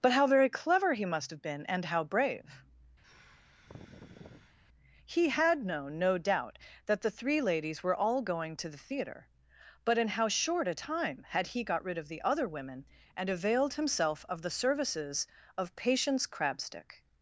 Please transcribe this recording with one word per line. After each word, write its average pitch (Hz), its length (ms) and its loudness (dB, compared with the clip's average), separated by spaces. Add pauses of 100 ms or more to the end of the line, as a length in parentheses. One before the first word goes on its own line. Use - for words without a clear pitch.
But 247 120 6
how 269 120 8
very 269 240 8
clever 359 460 2
he 208 100 -2
must 160 240 -2
have 156 140 -12
been, 147 240 -6
and 180 180 -2
how 160 180 0
brave! 190 600 -2 (2500)
He 330 240 2
had 302 360 2
known, 151 340 -4
no 185 200 4
doubt, 151 400 0 (280)
that 208 140 2
the 220 100 0
three 294 300 0
ladies 160 400 0
were 180 140 2
all 233 280 2
going 165 340 -4
to 170 120 -8
the 147 80 -10
theatre; - 520 -8 (560)
but 233 120 4
in 226 120 2
how 220 180 2
short 311 400 0
a 170 80 0
time 269 540 -4
had 185 180 0
he 240 200 -6
got 170 180 -2
rid 180 140 -4
of 151 100 -8
the 156 140 -10
other 269 260 2
women 135 380 -8 (320)
and 185 100 -2
availed 214 460 2
himself 170 560 0
of 165 140 -6
the 170 140 -4
services 240 680 -2 (300)
of 180 180 -6
Patience 262 500 0
Crabstick! - 800 -6 (180)